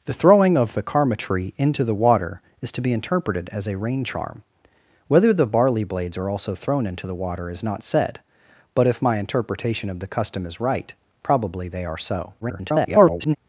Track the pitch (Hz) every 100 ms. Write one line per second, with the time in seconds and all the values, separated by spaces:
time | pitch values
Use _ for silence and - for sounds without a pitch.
0 | - 131 165 202 190 160 117 - - 147
1 | 139 104 - 95 92 - 139 143 117 101
2 | 120 110 87 92 _ _ 120 - 123 113
3 | - 180 135 90 87 107 104 95 110 131
4 | 127 - - - _ _ _ _ _ _
5 | _ 147 226 185 120 113 131 113 98 92
6 | 90 90 95 101 - 92 - 139 104 90
7 | 92 90 92 87 87 87 113 98 - 156
8 | 107 - _ _ _ _ _ - 123 117
9 | 131 107 101 131 107 98 117 113 101 90
10 | 95 - 104 95 87 87 123 110 - -
11 | _ _ - 135 104 90 90 90 87 80
12 | - 92 - - 113 95 95 156 - -
13 | 175 85 151 151